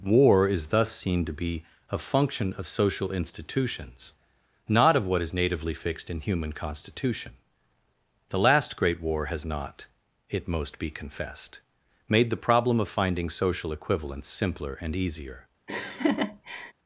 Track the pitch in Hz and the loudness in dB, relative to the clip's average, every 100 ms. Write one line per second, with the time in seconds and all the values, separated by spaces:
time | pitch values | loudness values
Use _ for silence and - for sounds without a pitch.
0 | 98 117 135 95 98 92 78 107 113 - | 6 8 8 8 6 2 0 2 2 -2
1 | 98 90 82 73 85 82 - _ _ - | 0 0 0 -4 -4 -4 -10 _ _ -8
2 | - 135 143 - 95 - 87 - 101 - | 0 2 2 0 -4 -4 -6 2 2 2
3 | 95 95 85 - 80 135 127 - 67 - | -4 -2 -4 -6 -6 -2 -2 -6 -12 -14
4 | - _ _ _ _ _ - 110 143 151 | -16 _ _ _ _ _ 2 6 6 4
5 | 95 90 82 90 90 87 82 80 85 80 | 2 0 0 0 0 0 -4 -4 -6 -6
6 | - 85 107 87 78 76 78 76 - - | -6 -6 -2 -2 -4 -6 -8 -8 -12 -4
7 | 131 113 - - _ _ _ _ _ _ | -4 -4 -8 -18 _ _ _ _ _ _
8 | _ _ _ 95 113 143 - - 90 85 | _ _ _ 4 6 6 2 0 0 2
9 | 82 78 76 82 80 73 69 - - _ | -2 -2 -2 -4 -4 -6 -6 -12 -20 _
10 | _ _ _ 98 90 82 71 - 80 - | _ _ _ -6 -2 -4 -4 -6 -8 -8
11 | 76 - 76 - - - _ _ _ _ | -14 -8 -10 -8 -14 -16 _ _ _ _
12 | _ 110 117 110 - 120 120 117 101 - | _ 4 4 0 4 4 4 2 0 0
13 | 95 87 85 - 95 87 82 78 - 92 | 0 0 -4 0 0 0 -4 -8 -2 -2
14 | 73 69 - - 98 80 73 67 85 90 | -2 -6 -6 -2 -2 -2 -8 -6 -6 -4
15 | 92 76 67 64 _ _ - - - - | -4 -6 -12 -16 _ _ -10 -10 -10 -2
16 | 285 277 - - - - - _ | 0 0 -4 -6 -16 -16 -16 _